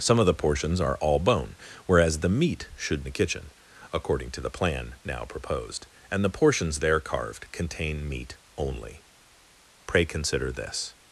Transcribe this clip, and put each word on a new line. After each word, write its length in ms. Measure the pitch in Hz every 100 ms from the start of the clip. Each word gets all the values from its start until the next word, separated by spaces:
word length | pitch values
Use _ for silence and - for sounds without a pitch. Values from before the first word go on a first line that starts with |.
Some 160 | - 120
of 80 |
the 80 | 92
portions 480 | 82 78 71 78 90
are 160 | 69 69
all 220 | 76 73
bone, 360 | 95 101 55 - - -
whereas 360 | - 87 82 78
the 80 | 90
meat 420 | 110 170 - -
should 300 | - - 76
the 60 | 67
kitchen, 420 | - 90 - - - - - -
according 380 | 80 - 69 60
to 100 | 65
the 100 | 62
plan 440 | - 90 67 60 -
now 180 | - 62
proposed, 640 | 55 - - 67 55 - - - -
and 140 | 98
the 40 | 101
portions 520 | - 156 131 85 71
there 180 | 78 78
carved 500 | - 65 57 55 -
contain 560 | - 82 - 78 76 73
meat 280 | 64 62 - _ -
only. 480 | 69 62 53 - _ _ _ _ _ _ _ _ -
Pray 160 | 90
consider 480 | 87 80 76 67 65
this. 440 | 65 50 - - - _